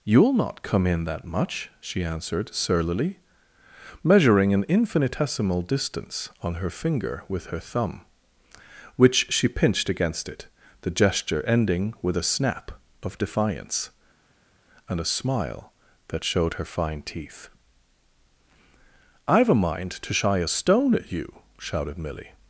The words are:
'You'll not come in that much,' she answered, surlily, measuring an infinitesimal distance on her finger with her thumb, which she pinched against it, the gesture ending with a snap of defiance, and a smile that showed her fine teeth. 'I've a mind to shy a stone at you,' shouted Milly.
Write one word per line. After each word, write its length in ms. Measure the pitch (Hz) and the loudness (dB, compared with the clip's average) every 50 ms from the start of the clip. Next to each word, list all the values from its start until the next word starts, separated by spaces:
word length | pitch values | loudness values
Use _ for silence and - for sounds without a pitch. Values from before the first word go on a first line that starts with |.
| _ | _
'You'll 300 | 107 107 127 196 262 277 | 6 6 6 8 6 4
not 300 | 220 123 - - - - | 2 0 0 -4 -10 -4
come 240 | - - 98 90 | 0 2 2 4
in 160 | 90 87 82 82 | 2 0 0 -2
that 220 | 82 80 82 - | -4 -6 -6 -8
much,' 440 | - - 90 180 - - - - - _ _ | -4 -2 -2 -2 -2 -4 -12 -12 -14 _ _
she 240 | - - - 92 90 | -14 -6 -4 -4 -2
answered, 500 | 82 82 80 - - 85 85 107 - - | -2 -4 -6 -6 -4 -4 -4 -4 -4 -6
surlily, 680 | - - - 92 85 82 85 87 98 139 185 196 _ _ _ _ _ _ _ _ _ _ - - - - - - - - | -6 -2 0 2 2 2 0 0 0 -2 -2 -4 _ _ _ _ _ _ _ _ _ _ -20 -20 -20 -20 -20 -20 -4 4
measuring 480 | 151 196 202 156 123 104 98 98 98 101 | 6 6 8 8 8 6 6 6 4 2
an 120 | 98 101 | 2 2
infinitesimal 960 | - 165 214 240 - - 165 139 127 - - 151 139 - - 107 95 90 90 | 2 2 2 2 2 2 0 0 0 0 -2 -4 -2 -2 -2 0 0 0 0
distance 680 | 87 - 135 135 - - - - - - - - - - - _ | 0 -2 -2 -2 -2 -6 -6 -8 -10 -8 -10 -10 -10 -12 -14 _
on 140 | - 90 85 | -6 -6 -4
her 160 | 85 92 87 | -4 -4 -6
finger 520 | - - - 165 160 120 - 58 64 - - | -6 -4 -4 -2 -2 -2 -2 -4 -6 -8 -6
with 200 | - 95 87 - | -6 -6 -6 -4
her 120 | - - 82 | -6 -8 -8
thumb, 460 | - - - 120 117 87 - - - _ _ _ _ _ _ _ _ _ - - - - - - - - _ | -8 -6 -4 -2 -2 -2 -6 -10 -16 _ _ _ _ _ _ _ _ _ -20 -20 -20 -20 -20 -20 -20 -14 _
which 360 | - 123 127 - - - - | 6 6 8 8 4 -2 0
she 160 | - - - | -2 0 0
pinched 420 | 120 - - 175 131 95 - - - | 0 2 2 2 2 2 0 -2 -2
against 380 | 90 - 90 80 80 - - | 0 0 0 -2 -2 -6 -10
it, 200 | - 78 - - - _ _ _ - _ _ | -10 -12 -14 -16 -20 _ _ _ -20 _ _
the 100 | - 92 | -6 -6
gesture 520 | 90 - 104 98 - - - - 82 76 - | 2 4 4 4 4 0 -4 -2 -4 -2 0
ending 500 | - 117 120 113 98 87 87 98 107 113 - | 2 2 2 4 2 2 0 0 -4 -6 -4
with 160 | - - 85 | -4 -2 -2
a 60 | - - | 0 -2
snap 480 | - - - 139 127 - - - - - - _ _ _ _ - | -2 -2 0 -2 -2 -2 -4 -12 -14 -16 -16 _ _ _ _ -10
of 140 | 95 - - | -10 -4 -4
defiance, 720 | 104 - - 110 107 107 87 60 50 - - - - - _ _ _ _ _ _ _ _ _ _ _ _ _ _ _ _ _ - _ - | -6 -2 0 0 0 0 -2 -6 -8 -6 -6 -6 -6 -10 _ _ _ _ _ _ _ _ _ _ _ _ _ _ _ _ _ -20 _ -6
and 100 | 95 82 | -6 -4
a 160 | 82 - - | -4 -4 -6
smile 580 | - - 127 135 117 82 62 52 - - - _ _ _ _ _ _ _ | -4 -2 -2 -2 -2 -2 -4 -6 -12 -14 -20 _ _ _ _ _ _ _
that 180 | - - 82 - | -8 -8 -6 -6
showed 300 | - - 92 82 82 - | -2 0 0 0 0 -2
her 100 | - 82 | -6 -10
fine 380 | - - - 82 78 78 73 - | -6 -4 -4 -4 -4 -4 -8 -10
teeth. 460 | - - 85 76 - - - - - _ _ _ _ _ _ _ _ _ _ _ _ _ _ _ _ _ _ _ _ _ _ _ _ _ _ _ _ _ _ _ _ _ _ _ | -10 -10 -10 -12 -12 -16 -20 -20 -20 _ _ _ _ _ _ _ _ _ _ _ _ _ _ _ _ _ _ _ _ _ _ _ _ _ _ _ _ _ _ _ _ _ _ _
'I've 240 | - - 220 254 226 | 2 4 4 6 4
a 40 | 165 | 4
mind 360 | 110 92 82 78 90 90 90 | 4 2 0 -2 -4 -6 -8
to 220 | - - - - 104 | -10 -12 -8 -4 -4
shy 260 | - - 101 98 92 | 0 0 2 2 2
a 100 | 85 | 0
stone 480 | 78 - - - 175 190 240 285 269 226 | -2 -4 -2 2 2 2 4 4 2 0
at 160 | - - - | 0 -2 -4
you,' 300 | 92 82 - - - - _ _ _ | -8 -8 -8 -8 -14 -20 _ _ _
shouted 400 | - - - - 80 73 73 71 | -16 -12 -6 -4 -4 -4 -4 -8
Milly. 340 | 87 80 73 65 - - - - _ _ | -8 -8 -10 -10 -12 -16 -18 -20 _ _